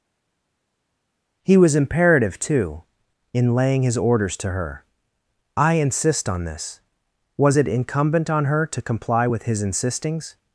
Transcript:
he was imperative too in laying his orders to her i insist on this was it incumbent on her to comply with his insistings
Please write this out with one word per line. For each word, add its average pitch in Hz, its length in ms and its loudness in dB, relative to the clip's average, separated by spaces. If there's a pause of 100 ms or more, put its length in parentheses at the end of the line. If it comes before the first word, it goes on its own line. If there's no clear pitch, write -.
(1400)
he 190 140 6
was 170 180 6
imperative 147 640 2
too 87 440 -2 (500)
in 120 220 2
laying 131 280 0
his 120 140 0
orders 104 400 0
to 98 140 -6
her 82 340 -8 (720)
i 160 180 2
insist 151 540 0
on 87 160 -4
this - 360 -12 (540)
was 143 220 2
it 143 140 2
incumbent 147 600 -2
on 151 180 -2
her 151 200 -2
to - 160 -8
comply 117 460 -2
with 120 160 -2
his 107 200 -2
insistings 127 760 -6 (180)